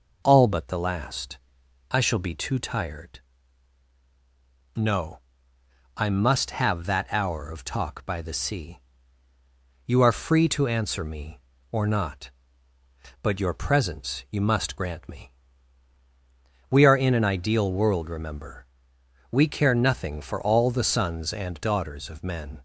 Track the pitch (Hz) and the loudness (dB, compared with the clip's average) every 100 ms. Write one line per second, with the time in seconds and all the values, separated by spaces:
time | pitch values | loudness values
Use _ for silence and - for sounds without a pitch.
0 | _ _ 139 139 120 87 - 90 90 87 | _ _ 6 8 8 2 -4 -4 -2 -4
1 | - - - - _ _ _ _ _ 131 | -8 -12 -12 -16 _ _ _ _ _ -2
2 | - 110 90 80 - 131 - 113 85 76 | 0 -2 -4 -8 -4 -4 -2 -6 -6 -10
3 | - - _ _ _ _ _ _ _ _ | -16 -20 _ _ _ _ _ _ _ _
4 | _ _ _ _ _ _ _ - 107 98 | _ _ _ _ _ _ _ -2 0 0
5 | 80 - _ _ _ _ _ _ _ - | -2 -12 _ _ _ _ _ _ _ -4
6 | 107 98 113 139 - - 123 87 87 95 | 0 2 4 2 -2 -2 -2 0 -2 -2
7 | - 107 98 78 73 82 - 113 76 - | 0 -2 -2 -4 -8 -10 -6 -4 -4 -8
8 | - 87 82 - - 101 76 - _ _ | -8 -8 -6 -6 -6 -8 -10 -16 _ _
9 | _ _ _ _ _ _ _ _ - 123 | _ _ _ _ _ _ _ _ 0 4
10 | 123 - - 160 160 - 131 117 107 - | 4 4 2 2 4 2 0 0 -2 -4
11 | 78 78 76 - _ _ _ 113 104 107 | -6 -6 -10 -14 _ _ _ -2 0 0
12 | 80 - - _ _ _ _ _ _ _ | -2 -8 -20 _ _ _ _ _ _ _
13 | - _ 110 98 92 - - 143 101 78 | -20 _ -2 0 -2 -2 0 2 0 -6
14 | - - - 104 101 107 - - 90 82 | -10 -12 -8 -2 0 0 -2 -6 -6 -6
15 | - - - _ _ _ _ _ _ _ | -12 -16 -18 _ _ _ _ _ _ _
16 | _ _ _ _ _ _ _ 135 143 135 | _ _ _ _ _ _ _ 8 8 8
17 | 131 120 107 95 101 110 98 92 107 92 | 4 4 2 0 0 2 2 2 2 0
18 | 80 80 80 76 - - _ _ _ _ | -4 -8 -8 -8 -12 -16 _ _ _ _
19 | _ _ _ 123 151 - 143 120 127 123 | _ _ _ 2 2 2 2 4 2 0
20 | 85 73 - 101 104 113 123 123 110 123 | -6 -8 -6 -4 2 2 2 0 0 0
21 | 92 82 80 107 92 85 110 104 76 73 | -2 -4 -6 -6 -6 -4 -2 -2 -4 -10
22 | - 80 90 82 73 76 | -12 -10 -8 -6 -8 -12